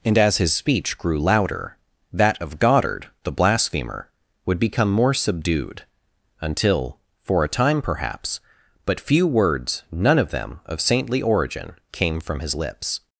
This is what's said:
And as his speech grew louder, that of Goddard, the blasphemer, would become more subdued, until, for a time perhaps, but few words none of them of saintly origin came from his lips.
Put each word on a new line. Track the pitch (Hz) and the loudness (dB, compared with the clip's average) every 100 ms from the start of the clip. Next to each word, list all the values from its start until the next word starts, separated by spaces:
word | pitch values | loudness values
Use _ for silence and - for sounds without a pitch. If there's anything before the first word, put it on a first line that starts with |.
And | 110 107 | 2 4
as | 104 - | 4 2
his | 85 | 0
speech | - - 117 - - | 0 0 -2 -2 -4
grew | 87 78 | -2 0
louder, | 80 107 90 - - _ _ _ _ | 2 2 0 -4 -12 _ _ _ _
that | 90 107 - | 2 2 2
of | 80 78 | -8 0
Goddard, | 117 135 58 50 - _ | 4 4 2 -8 -14 _
the | - | -8
blasphemer, | 69 92 113 - 78 58 50 - _ _ _ - | 2 2 2 0 -2 -4 -8 -14 _ _ _ -2
would | 87 | 0
become | 110 - 104 | 0 2 2
more | 101 127 | 4 2
subdued, | 135 - 87 80 80 57 - - _ _ _ _ _ | 2 -2 -2 0 0 -2 -10 -20 _ _ _ _ _
until, | 78 76 107 85 64 - _ _ | -4 0 2 2 -2 -10 _ _
for | - 92 | 0 2
a | 76 | 2
time | - 127 151 | 2 0 0
perhaps, | - 78 64 - - - _ _ _ _ - | -2 -4 -6 -8 -10 -12 _ _ _ _ -4
but | 92 | -4
few | - 151 180 | 2 2 4
words | 117 95 69 62 - _ | 4 2 0 -4 -10 _
none | 82 107 156 | 0 2 4
of | 85 | 2
them | 67 52 60 - | -4 -6 -14 -10
of | 82 | -4
saintly | - 123 117 127 | 0 0 0 -2
origin | 117 104 67 - 82 - _ | 2 2 0 -6 -12 -16 _
came | - 85 80 | -2 0 0
from | - 73 | -4 -6
his | 78 | -4
lips. | 73 73 - - - _ | -4 -6 -6 -10 -10 _